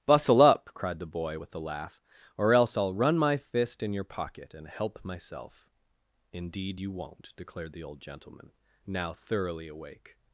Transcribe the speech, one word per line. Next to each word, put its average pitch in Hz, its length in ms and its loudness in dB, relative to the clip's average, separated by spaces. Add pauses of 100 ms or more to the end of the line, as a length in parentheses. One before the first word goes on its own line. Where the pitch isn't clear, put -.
"Bustle 139 340 8
up," - 320 8
cried 90 240 -4
the 85 80 -6
boy, 80 320 -4
with 80 220 -10
a 82 40 -4
laugh, 78 400 -8 (360)
"or 107 180 4
else 123 220 4
I'll 98 180 0
run 139 240 2
my 147 180 2
fist 120 460 -2
in 107 100 -2
your 98 120 -4
pocket 76 500 -10
and 78 140 -14
help - 360 -6
myself." 82 640 -12 (640)
"Indeed, 92 480 -8
you 98 120 -6
won't," - 440 -12
declared 85 380 -12
the 82 100 -12
old 73 180 -12
gentleman, - 520 -18 (320)
now 90 280 -4
thoroughly 85 560 -4
awake. 76 480 -16 (160)